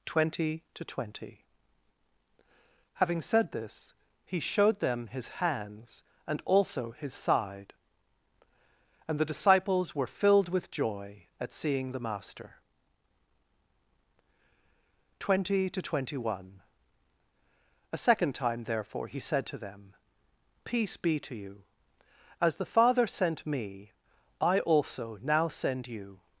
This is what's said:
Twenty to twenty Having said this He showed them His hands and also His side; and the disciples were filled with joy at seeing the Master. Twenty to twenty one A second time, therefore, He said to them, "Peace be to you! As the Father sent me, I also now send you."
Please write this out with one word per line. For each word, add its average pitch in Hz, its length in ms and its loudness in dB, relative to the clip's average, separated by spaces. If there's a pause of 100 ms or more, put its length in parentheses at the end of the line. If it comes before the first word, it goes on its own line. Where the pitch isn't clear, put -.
Twenty 160 580 0 (100)
to - 100 -10
twenty 110 560 -8 (1600)
Having 170 260 2
said 220 300 2
this - 420 -10 (320)
He 180 140 -4
showed 208 400 2
them 120 320 -2
His 123 160 -6 (120)
hands 110 640 -4 (240)
and 156 180 -4
also 151 540 2
His 139 140 -6
side; 101 600 -2 (1300)
and 151 120 -2
the 151 60 4
disciples 185 680 2
were 135 120 0
filled 202 420 4
with 175 220 -4
joy 101 540 -4 (140)
at 123 120 -8
seeing 131 400 -2
the 123 80 -6
Master. 107 520 -8 (2750)
Twenty 190 500 2
to 180 120 -4
twenty 131 540 -2
one 95 260 -12 (1300)
A 160 60 -4
second 185 360 4
time, 120 300 -2
therefore, 113 440 -4
He 139 120 -8
said 139 280 -2
to 131 100 -10
them, 101 360 -12 (720)
"Peace 233 320 -2
be 160 220 0
to - 160 -10
you! 101 280 -12 (800)
As 170 160 2
the 185 80 -2
Father 233 420 6
sent 170 400 0
me, 104 440 -6 (500)
I 180 180 4
also 135 640 2
now 151 260 2
send 131 400 -2
you." 98 340 -10 (180)